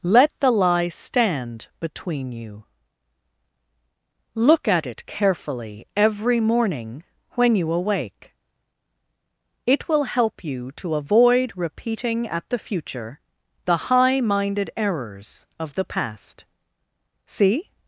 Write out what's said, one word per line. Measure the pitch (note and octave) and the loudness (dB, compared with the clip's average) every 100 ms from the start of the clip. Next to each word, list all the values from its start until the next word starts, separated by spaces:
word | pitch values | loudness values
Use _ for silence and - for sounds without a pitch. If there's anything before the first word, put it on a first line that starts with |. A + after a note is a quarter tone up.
Let | E3+ A3 D4 _ | 6 6 6 _
the | C4 | 2
lie | A3 F#3 F3 F3 | 4 4 2 0
stand | - - B3 A3 D3 A#2+ A2+ - _ | -6 -4 0 0 -2 -6 -10 -14 _
between | D#3+ - - D3 B2+ | -8 -6 -6 -6 -6
you. | A#2 A2+ G#2 - _ _ _ _ _ _ _ _ _ _ _ _ _ _ _ _ | -8 -10 -14 -18 _ _ _ _ _ _ _ _ _ _ _ _ _ _ _ _
Look | A3 A#3+ D#4+ | 0 4 4
at | - F3 C3 | 4 0 -2
it | - | -10
carefully | - - G3+ F3+ - B2+ A2 G#2 - - | -14 0 0 0 -4 -6 -8 -12 -8 0
every | G#3+ G#3 A3+ A#3 | 0 2 0 2
morning | A3 A#3 A3 C#3 A2 B2+ - _ _ | 2 2 0 -2 -6 -12 -16 _ _
when | - A#3+ G#3+ | 0 2 2
you | D#3+ | 2
awake. | E3+ F#3 G3 A2 _ - _ _ _ _ _ _ _ _ _ _ _ _ _ - | 0 0 -2 -4 _ -20 _ _ _ _ _ _ _ _ _ _ _ _ _ 0
It | C4 - | 0 2
will | D4+ | 0
help | B3+ B3+ A3+ - | 0 0 0 -2
you | D#3+ B2+ B2 | -6 -6 -6
to | - F3 | -8 -4
avoid | D3+ C#3+ G#3+ A#3+ B3 B3+ F3+ | -4 2 6 6 4 0 -4
repeating | E3+ - A3+ A3+ A#3+ A3+ A#3 | -6 -6 -6 -4 -4 -4 -4
at | E3+ _ | -6 _
the | A#3+ | -6
future | - F#3+ - B2+ A2+ C#3 _ _ _ _ | -2 -6 -4 -8 -10 -14 _ _ _ _
the | - E3+ - | 0 0 4
high | B3+ B3+ C4+ | 4 4 2
minded | A3+ G3+ G3+ G3+ G3 - | 0 0 0 -2 -4 -2
errors | G#3+ D#3+ A2+ G2 G2+ - - _ | -2 -2 -6 -10 -14 -16 -20 _
of | D#3 | -6
the | E3 | -4
past. | F#3+ F#3+ B2 G#2+ - - _ _ _ _ _ _ _ _ | -4 -4 -4 -8 -18 -20 _ _ _ _ _ _ _ _
See?" | - - G3 B3+ - _ | -16 0 2 2 -6 _